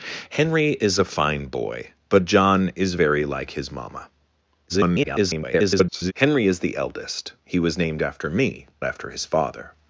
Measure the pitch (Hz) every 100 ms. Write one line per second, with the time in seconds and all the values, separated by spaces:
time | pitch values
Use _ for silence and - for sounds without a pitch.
0 | - - - - 160 160 151 - 104 95
1 | 98 - 76 73 69 64 53 60 - _
2 | _ 101 85 101 98 95 92 - 95 87
3 | 76 73 73 67 67 - 67 71 53 -
4 | - _ _ _ _ _ _ 90 90 87
5 | - - 95 80 65 85 101 95 90 -
6 | 90 - 139 147 98 90 - - 65 -
7 | - - - - _ 90 82 85 82 78
8 | 73 - 73 90 131 53 - _ 65 -
9 | - 62 - 80 67 57 - _